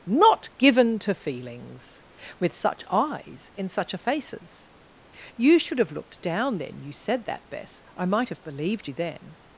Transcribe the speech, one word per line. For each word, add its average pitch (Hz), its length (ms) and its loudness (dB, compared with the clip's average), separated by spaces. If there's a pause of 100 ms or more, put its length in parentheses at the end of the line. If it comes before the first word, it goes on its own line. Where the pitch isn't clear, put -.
Not 320 520 4
given 233 420 6
to 202 140 0
feelings! 123 880 -10 (360)
With 175 140 0
such - 380 -2
eyes 202 640 -2
in 190 140 -6
such - 240 -4
a 190 40 -6
faces! - 720 -6 (640)
You 302 240 6
should 285 200 -2
have 196 120 2
looked - 300 -12
down 202 360 0
then 139 240 -8
you 139 120 -12
said 226 320 -4
that, - 240 -8
Bess; - 320 -12 (140)
I 180 100 -2
might 214 240 0
have - 140 -10
believed 160 460 -4
you 143 60 -8
then. 156 440 -8 (200)